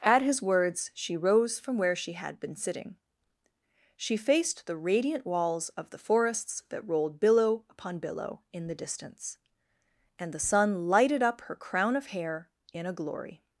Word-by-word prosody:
At 245 +5 +7
his 275 -1 +2
words 180 -2 +1
she 175 - -4
rose 220 +7 +4
from 260 -3 -4
where 180 -3 +2
she 170 -1 -5
had 175 - -9
been - - -9
sitting. - - -6 1.0
She 225 - -2
faced 315 +9 +2
the 170 - -6
radiant 235 - 0
walls 170 -2 -1
of - - -12
the - - -14
forests 230 +1 +1
that 220 - -9
rolled 155 -2 -1
billow 225 +2 +5
upon 180 -2 -9
billow 200 +5 -7
in 175 -2 -9
the 165 0 -6
distance, - - -8 0.8
and 175 -2 -8
the 155 - -9
sun 205 -2 +3
lighted 255 +9 +5
up 235 0 +2
her - - -10
crown 195 +7 0
of 275 0 -3
hair 165 -4 -6 0.2
in 170 +1 -7
a 185 - -4
glory. 165 -4 -9
195 Hz, 170 wpm, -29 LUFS, 170-230 Hz, 1.0 s, At